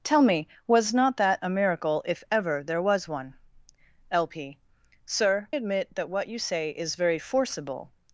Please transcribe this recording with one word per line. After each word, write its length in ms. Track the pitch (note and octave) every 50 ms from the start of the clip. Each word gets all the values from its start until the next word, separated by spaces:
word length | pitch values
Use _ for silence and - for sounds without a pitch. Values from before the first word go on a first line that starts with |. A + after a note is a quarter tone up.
| _
Tell 200 | - D4 D4+ C#4
me, 240 | A3+ F3+ D#3 D#3+ _ - - _
was 300 | - A#3 A#3 A3 G#3+ A3+
not 220 | B3+ B3+ C4+ B3+
that 200 | - G3+ F#3+ - - -
a 60 | F#3
miracle 520 | F#3 G3 G3+ F#3+ E3+ D#3+ - D#3 D3+ - -
if 160 | - F3 - - _
ever 320 | G#3+ A3 F#3+ E3+ D3 C#3+ C#3+
there 180 | D3+ E3 E3+
was 260 | F3+ G3+ G3+ F#3+ -
one.' 280 | E3 D#3 C3+ C3 C3 C3 - - - _ - - - _ _ - _ _ _ _ -
L. 160 | - F3 E3
P.: 320 | D#3 - E3 C#3+ C#3 C#3+ _ _ _ _ _ _ _ _ _ _
Sir, 420 | - - - A3+ G3 G3 G3+ G#3 -
admit 440 | - C#4+ A#3 G3+ G3 G3 - _ -
that 120 | - E3
what 220 | D3 F#3 G3 - -
you 100 | A3+ A#3
say 320 | - - F#3 E3 D#3 D#3
is 240 | - - E3+ D#3 D#3
very 240 | E3 F3+ F3 E3 D#3
forcible. 720 | - - - C4 C4 - - D#3+ D3 C#3 C3 C3 D#3+ - _ _ _ _